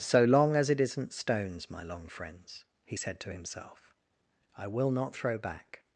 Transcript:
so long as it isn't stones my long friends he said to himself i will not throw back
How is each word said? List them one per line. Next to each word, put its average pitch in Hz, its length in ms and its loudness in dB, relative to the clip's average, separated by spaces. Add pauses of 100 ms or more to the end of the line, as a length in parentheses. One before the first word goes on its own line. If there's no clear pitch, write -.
so 123 220 6
long 143 320 6
as 143 160 4
it 139 100 4
isn't 131 320 -2
stones 98 560 -2
my 85 140 -10
long 85 240 -10
friends 85 580 -16 (200)
he 107 120 -8
said - 260 -8
to 98 120 -10
himself - 640 -14 (600)
i 101 120 -10
will 123 240 0
not 127 240 -2
throw 117 240 -2
back 85 420 -10 (160)